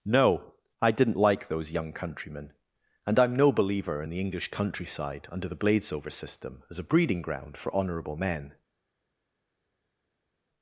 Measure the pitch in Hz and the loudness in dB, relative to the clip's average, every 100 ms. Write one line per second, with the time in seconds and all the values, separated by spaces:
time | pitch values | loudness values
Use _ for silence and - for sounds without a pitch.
0 | 104 123 123 85 - _ _ _ 113 110 | 4 6 6 4 -4 _ _ _ 2 4
1 | 120 92 104 101 - 80 78 82 80 - | 2 6 4 4 -2 -6 -2 -4 -6 -8
2 | 87 73 - 73 73 _ _ _ _ _ | -8 -8 -10 -12 -12 _ _ _ _ _
3 | - 107 123 123 143 110 98 101 92 73 | 0 4 4 6 4 6 0 0 -2 -4
4 | 82 87 98 85 - - 104 - 87 - | -4 -4 -4 -4 -6 -4 -4 -2 -4 -2
5 | 71 71 - 90 87 82 104 107 - 76 | -4 -8 -10 -8 -8 0 2 2 0 -6
6 | 73 - - - 65 65 _ - 85 165 | -4 -4 -4 -8 -10 -14 _ -10 0 2
7 | 160 87 80 69 71 71 - 98 92 85 | 2 -2 -2 -8 -8 -10 -4 -2 -2 -4
8 | 78 76 92 80 71 - _ _ _ _ | -6 -4 -2 -4 -8 -18 _ _ _ _
9 | _ _ _ _ _ _ _ _ _ _ | _ _ _ _ _ _ _ _ _ _
10 | _ _ _ _ _ _ | _ _ _ _ _ _